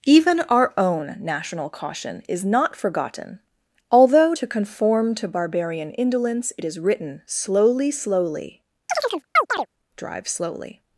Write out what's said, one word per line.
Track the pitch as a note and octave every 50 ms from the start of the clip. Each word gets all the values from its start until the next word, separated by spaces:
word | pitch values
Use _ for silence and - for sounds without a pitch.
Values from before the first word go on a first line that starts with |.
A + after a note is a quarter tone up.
| -
Even | C4+ D4 D#4+ D#4+ F4 F4 E4
our | - - B3 B3 B3+ - -
own | - F#3+ F#3 F3 D3 D3 C#3+ - -
national | - E3 D3+ D3 E3 - - E3 C#3+ D3+
caution | - - - D3+ - - - - - - -
is | - F3 F3 G3
not | G3 G#3+ B3 D4+ - -
forgotten, | - - G3 D#3+ D#3+ C3+ - - - - - - G3 _ _ _ _ _ _ _ _ _ _
although | B3 B3 C4 B3 C4+ D#4 D#4+ E4
to | E4+ - C4
conform | A3+ - A3 G#3 G3+ - - G#3+ G#3+ A3 A3 A3+ A3+ A3+
to | G#3+ -
barbarian | F3+ F3 F3+ E3+ E3 E3 F3 E3+ E3 E3 D#3+ D3+ D3
indolence | - - B3+ B3+ B3 B3 A#3+ A#3+ A#3 A#3+ A#3+ - -
it | - E3+
is | D#3+ D3+ D#3+
written, | E3 G3 G#3 - - D3 C#3 D#3 _
"Slowly, | - - - - G#3+ F#3+ G3+ G#3 A#3 B3 C4 C#4 D4
slowly; | C#4+ - - G#3+ G3 F#3 F3+ E3 D3+ - - - - _ _ _ _ _ _ - - D#5 C#5 A#4 G#4+ D#4 _ _ _ - - _ A#4+ - A#3+ _ _ _ _ _ _
drive | - - - E2+ F2+ G3
slowly." | - - - F3 E3 E3 - - - - _ _ _ _